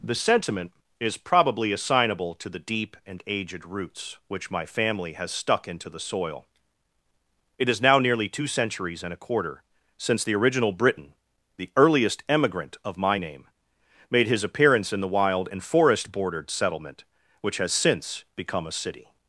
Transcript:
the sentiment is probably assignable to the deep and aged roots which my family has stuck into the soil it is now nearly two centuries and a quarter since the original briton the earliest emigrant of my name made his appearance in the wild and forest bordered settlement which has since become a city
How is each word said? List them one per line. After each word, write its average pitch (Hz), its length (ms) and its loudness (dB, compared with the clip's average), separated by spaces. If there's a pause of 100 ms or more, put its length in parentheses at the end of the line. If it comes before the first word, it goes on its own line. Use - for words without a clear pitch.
the 117 120 -4
sentiment 113 560 0 (280)
is 113 180 -2
probably 120 540 2
assignable 98 640 0
to - 140 -12
the 90 100 -10
deep 107 460 -8
and 92 220 -16
aged 92 360 -6
roots 87 540 -10 (100)
which 95 220 -10
my 87 160 -4
family 104 480 -2
has 85 180 -8
stuck - 360 0
into 87 240 -12
the 80 80 -14
soil 80 480 -6 (1080)
it 127 100 0
is 110 140 0
now 135 180 8
nearly 120 300 2
two 147 180 -6
centuries 95 560 -4
and 87 100 -8
a 82 40 -12
quarter 87 460 -4 (340)
since - 260 0
the 107 120 0
original 120 360 2
briton 92 440 0 (420)
the 92 180 -10
earliest 135 540 6
emigrant 98 560 0
of 95 120 -6
my 98 220 2
name 78 280 -10 (640)
made 120 160 4
his 110 160 2
appearance 120 500 4
in 101 80 -2
the 98 60 -2
wild 95 420 2
and 95 140 -10
forest - 480 4
bordered 90 400 -4
settlement 78 540 -4 (340)
which - 200 -4
has 90 120 0
since - 540 -2 (100)
become 90 320 -6
a 80 60 -10
city - 380 -10 (180)